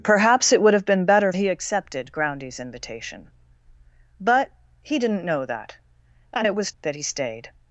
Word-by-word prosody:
Perhaps 220 +4 +5
it - - +5
would 215 0 +7
have 205 -2 +2
been 195 -2 +2
better 200 0 +5
he 200 +1 0
accepted 165 - -5
Groundy's 140 -4 -5
invitation; 125 -2 -13 0.9
but 245 +7 +2 0.3
he 300 +1 -3
didn't 215 -8 -2
know 155 -6 -3
that, 120 -3 -10 0.6
and 215 - +1
it 205 -2 +1
was 210 -2 -3
that 150 -2 -5
he 150 - -13
stayed. 115 - -6
190 Hz, 165 wpm, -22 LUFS, 135-210 Hz, 0.9 s, would